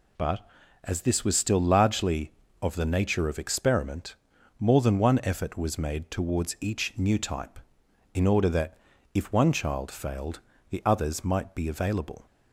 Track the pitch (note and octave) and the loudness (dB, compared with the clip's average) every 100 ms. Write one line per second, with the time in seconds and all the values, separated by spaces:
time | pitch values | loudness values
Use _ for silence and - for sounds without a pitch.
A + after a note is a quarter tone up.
0 | _ - D2+ F#2+ - - _ _ - F2+ | _ -4 -4 -4 -8 -20 _ _ -6 -2
1 | B2+ - G#2 F2+ - F#2+ F2 F#2 A2 - | 0 0 0 0 2 2 6 6 6 2
2 | F#2+ D#2+ D2+ _ _ _ F2+ F2 D#2+ F2+ | -2 -2 -4 _ _ _ -6 -2 0 0
3 | G#2 - D#2 D2 - - C3 A2+ C#2 D2 | 0 -2 -2 -4 -6 -2 0 0 -2 -10
4 | - - _ _ _ _ G#2 C3+ A#2+ G2 | -12 -20 _ _ _ _ 4 4 4 4
5 | A#2 C3 - F#2 E2 - D#2+ - D2+ D2+ | 4 4 0 -2 -6 -4 -4 -4 -4 -4
6 | E2 - F2 F2 E2+ - G2+ A2 - - | -6 -6 -2 0 -2 -4 -6 -4 -6 -2
7 | F#2+ A2 - C2+ - - - _ _ _ | 0 0 -2 -8 -10 -16 -20 _ _ _
8 | _ - F#2 G#2 F#2+ E2 D#2 - _ _ | _ 0 4 4 4 0 -2 -8 _ _
9 | _ G2+ - G#2+ D#3 - D#2+ C2+ C2 - | _ -4 0 2 2 2 -2 -4 -6 -10
10 | C#2 C2+ D2 - _ _ _ F#2+ G#2+ G#2+ | -10 -8 -8 -10 _ _ _ -2 2 2
11 | D#2 D#2 F2+ F#2+ - - D#2+ D#2 F#2 G#2 | 0 -2 0 0 -2 -6 -6 -2 -2 -2
12 | D2+ - - _ _ | -6 -14 -20 _ _